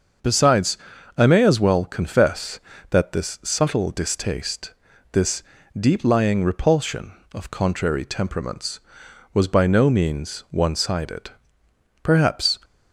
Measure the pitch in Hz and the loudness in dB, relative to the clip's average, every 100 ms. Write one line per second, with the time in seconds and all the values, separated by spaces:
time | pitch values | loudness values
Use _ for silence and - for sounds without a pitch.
0 | _ _ 123 - 143 117 90 - - - | _ _ -2 2 4 4 0 -8 -14 -20
1 | - - 123 180 240 117 101 92 92 - | -14 2 4 6 4 4 2 2 -2 -6
2 | 85 - 85 - - - - - - 92 | -2 2 2 0 -14 -16 -20 -20 0 0
3 | - 92 - - - - 151 123 90 - | 0 -6 -6 -10 -8 -2 -2 0 -4 -4
4 | 82 - 107 69 - - - _ _ _ | -6 -6 -6 -6 -8 -12 -16 _ _ _
5 | _ 98 92 - _ _ _ 101 113 196 | _ 0 0 -4 _ _ _ -2 0 0
6 | 120 113 107 104 90 - 156 160 - - | 2 2 2 2 0 0 0 0 -2 -10
7 | - - _ - - - 92 90 87 73 | -14 -20 _ -14 -14 -4 -2 0 -2 -2
8 | 71 - 92 85 64 - - - _ - | -6 -6 -6 -6 -8 -10 -12 -14 _ -20
9 | - - _ 101 95 98 92 101 139 117 | -20 -20 _ -2 2 2 4 4 4 2
10 | 82 73 76 - _ 85 82 78 - 90 | 0 -4 -10 -14 _ -2 -2 -2 -4 -4
11 | 80 - - _ _ _ _ _ _ _ | -6 -12 -16 _ _ _ _ _ _ _
12 | - 160 151 - - - _ _ _ | 0 2 2 0 -4 -4 _ _ _